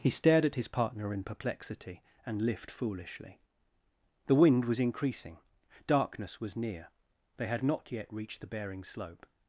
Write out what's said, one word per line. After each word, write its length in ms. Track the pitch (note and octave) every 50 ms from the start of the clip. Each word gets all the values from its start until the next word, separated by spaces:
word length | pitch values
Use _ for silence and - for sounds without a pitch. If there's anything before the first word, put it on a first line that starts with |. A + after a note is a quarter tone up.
He 80 | - C3+
stared 360 | - - - D#3+ D#3+ D#3+ D3+
at 100 | D3 -
his 120 | B2+ A2+
partner 460 | - - B2+ A#2 A2+ - G#2+ G#2 G2+ G#2
in 100 | G2
perplexity 800 | F#2+ - G#2+ _ - B2 - _ - - A2 - - G2 F2+ - _ _ _ _ _
and 160 | B2 A2 G2+
lift 300 | A2 A#2+ A2+ - - -
foolishly. 680 | - - B2+ A2 G2 F2+ F2 - - - - - - _ _ _ _ _ _ _ _ _ _ _ _ _ _ _ _ _ _
The 80 | - C#3
wind 280 | C#3 E3+ D#3+ B2+ B2 A#2+
was 160 | A#2 A#2 A#2
increasing, 600 | B2+ A#2+ A2+ - D3 C3+ A#2 - - E2+ E2+ - _ _ _ _ _ _ - - _
darkness 520 | - D3+ C#3 A2 - - - G#2 - - -
was 160 | A#2 G2+ -
near, 320 | A2+ A2+ A2+ F#2+ E2 E2 - _ _ _ _ _ _ _ _ _
they 120 | - A#2+
had 140 | G2 A#2 A#2
not 300 | B2+ C3+ D#3 - _ -
yet 200 | B2+ A2 G#2 -
reached 280 | G#2+ G#2+ G#2+ A2 - -
the 60 | -
Bering 380 | G2 A2+ G#2+ G#2 G2 F#2+ F#2+ F2+
slope. 420 | - - A#2+ G2 E2 E2+ _ - _ _ _ _